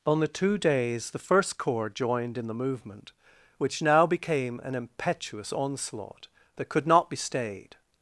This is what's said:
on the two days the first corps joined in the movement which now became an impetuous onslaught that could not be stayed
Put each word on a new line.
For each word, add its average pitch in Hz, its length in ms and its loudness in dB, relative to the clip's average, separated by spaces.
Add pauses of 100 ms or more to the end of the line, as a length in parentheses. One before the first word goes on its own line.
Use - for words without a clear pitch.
on 151 160 4
the 156 80 2
two 196 300 0
days 123 540 0
the - 80 -8
first - 400 2
corps 113 300 0
joined 120 460 -2
in 120 120 -6
the 110 80 -4
movement 117 560 -6 (480)
which 139 240 -2
now 156 240 8
became 135 540 -2
an 131 160 -6
impetuous - 760 -6
onslaught 135 760 -6 (260)
that - 140 -8
could - 180 0
not 165 240 6
be 135 60 -6
stayed 110 580 -6 (280)